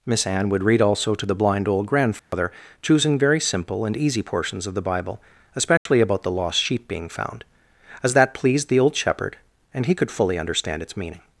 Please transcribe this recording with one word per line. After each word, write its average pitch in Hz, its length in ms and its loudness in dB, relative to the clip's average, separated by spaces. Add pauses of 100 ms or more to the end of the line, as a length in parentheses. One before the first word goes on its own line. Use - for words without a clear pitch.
Miss 117 200 -2
Anne 98 240 0
would 98 140 0
read 110 180 4
also 104 340 2
to 98 100 -8
the 98 100 0
blind 101 320 2
old 101 180 0
grandfather, 104 640 -2 (300)
choosing 151 380 2
very 143 200 2
simple 98 460 -4
and 107 100 -2
easy 135 280 -2
portions 92 420 -6
of 98 80 -8
the 98 80 -4
Bible, 90 400 -4 (340)
especially 135 460 2
about 101 220 2
the 92 80 -2
lost 90 300 -2
sheep - 260 -4
being 82 200 -8
found, - 360 -8 (580)
as 123 120 0
that 131 200 6
pleased 139 360 0
the 131 100 4
old 147 160 4
shepherd, - 420 -2 (360)
and 127 120 -2
he 180 100 2
could 139 160 -2
fully 92 280 0
understand 82 420 -4
its - 160 -12
meaning. 85 240 -10 (180)